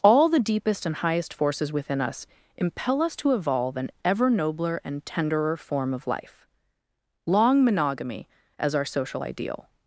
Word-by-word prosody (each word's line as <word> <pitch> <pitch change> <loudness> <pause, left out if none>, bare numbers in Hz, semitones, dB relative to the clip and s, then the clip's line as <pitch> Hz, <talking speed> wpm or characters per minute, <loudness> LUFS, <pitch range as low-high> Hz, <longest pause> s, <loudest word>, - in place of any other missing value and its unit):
All 260 +11 +9
the 325 -2 +5
deepest 215 -3 0
and 160 -2 -2
highest 170 +1 -1
forces 145 0 -1
within 140 -2 -2
us - - -4 0.3
impel 255 - -1
us 330 -1 -1
to 280 -2 +2
evolve 130 - -1
an 130 0 -4
ever 220 +8 +3
nobler 165 -5 0
and 145 +1 -7
tenderer 155 0 0
form 135 -4 -3
of 125 - -8
life - - -6 0.8
long 240 +8 +6
monogamy 145 - 0 0.3
as 150 0 0
our 140 -1 +2
social 135 -2 -4
ideal. - - -7
160 Hz, 160 wpm, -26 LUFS, 145-215 Hz, 0.8 s, All